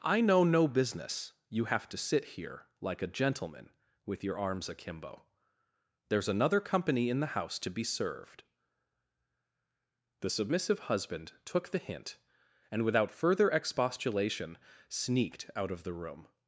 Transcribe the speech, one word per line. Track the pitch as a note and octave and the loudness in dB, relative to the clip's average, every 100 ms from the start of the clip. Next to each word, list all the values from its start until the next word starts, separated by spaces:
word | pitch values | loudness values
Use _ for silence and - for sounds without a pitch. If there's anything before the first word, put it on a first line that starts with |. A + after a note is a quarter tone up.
I | - G#3 | 2 4
know | A3+ F#3 | 6 8
no | F3 E3 D#3+ | 8 6 6
business | B2+ B2+ E2+ C2+ - - _ _ | 4 2 -2 -8 -8 -10 _ _
you | A2 | -2
have | A#2 A2+ - | 0 0 -2
to | - | -10
sit | - D3 | 0 0
here | - - D2+ C#2 - _ | -2 -12 -12 -12 -20 _
like | F#2+ F2+ | -6 -4
a | F2+ | -6
gentleman | F2+ C3+ - E2+ C2+ - _ _ _ | 0 0 0 -6 -10 -20 _ _ _
with | - G2 | -8 -4
your | G2 F2+ | -4 -2
arms | G2 F#2+ - | -2 -2 -6
akimbo, | F2 - E2 D2+ - _ _ _ _ _ _ _ _ _ | -10 -10 -10 -12 -16 _ _ _ _ _ _ _ _ _
there's | G#2+ F#2+ | 2 4
another | G2+ C#3+ G3+ | 2 4 2
company | G3+ F#3+ F3 B2+ A#2+ | 2 0 2 2 2
in | B2+ | 2
the | D3 | 0
house | G#2 E2+ - | -2 -4 -6
to | F#2+ | -6
be | F2+ | -4
served." | A#2 - F#2+ C2+ - - _ _ _ _ _ _ _ _ _ _ _ _ _ _ _ _ _ _ | -4 -2 -4 -4 -14 -20 _ _ _ _ _ _ _ _ _ _ _ _ _ _ _ _ _ _
The | F#2+ | -4
submissive | - G#2 F3 - G3+ | -2 0 0 0 -2
husband | - G#2+ - E2 D#2+ _ | 0 -2 -2 -10 -10 _
took | - F3+ - | -4 -4 -2
the | F3+ | -8
hint, | - D#2 - - _ _ _ _ _ | -6 -10 -12 -18 _ _ _ _ _
and | A2 | 0
without | A2 A2 G#2 | 2 2 2
further | - E3 F#3 G#3 | 0 2 4 4
expostulation | D#3 - - B2 - B2+ G2+ G#2 - D#2+ E2+ - - _ | 2 -2 0 0 0 -2 0 0 -2 -8 -12 -20 -20 _
sneaked | - - B2 G2+ - - | -6 0 2 0 -4 -10
out | - F#2+ | -4 -4
of | F2 | -4
the | F2+ | -6
room. | E2+ E2 D2 D#2 _ | -8 -8 -10 -18 _